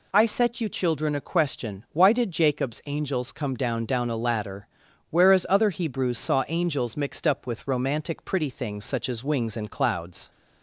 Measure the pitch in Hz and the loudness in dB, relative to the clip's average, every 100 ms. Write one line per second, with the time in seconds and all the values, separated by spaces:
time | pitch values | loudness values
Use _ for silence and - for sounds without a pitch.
0 | _ 196 226 - 240 - 220 - 175 147 | _ 2 4 2 0 0 -6 0 0 2
1 | 151 147 - 180 147 - 113 98 - 151 | 0 -2 0 0 0 -2 -8 -8 -8 2
2 | 190 233 220 165 156 143 131 - - 147 | 4 4 0 2 2 2 -4 -4 -6 -4
3 | 147 131 123 - 143 123 123 117 113 127 | -2 -2 -4 -4 -4 -2 -2 -2 0 0
4 | 120 113 120 113 101 98 - _ _ _ | 0 0 0 0 -2 -8 -12 _ _ _
5 | _ 165 185 190 - 190 214 - 160 131 | _ 4 6 6 4 2 2 0 -2 0
6 | 127 120 - 139 - 165 175 143 123 147 | 0 0 0 0 2 0 0 0 -2 -2
7 | 143 - 156 135 - 113 - 127 131 151 | -4 0 0 0 -4 -6 -2 0 0 -2
8 | - 160 - 185 151 - 113 104 - 123 | -4 -8 -4 -2 -2 -4 -6 -6 -4 -4
9 | - 117 131 143 113 113 107 - 127 92 | -4 -6 -2 -2 -2 -4 -8 -2 0 0
10 | 87 - - _ _ _ | -8 -14 -20 _ _ _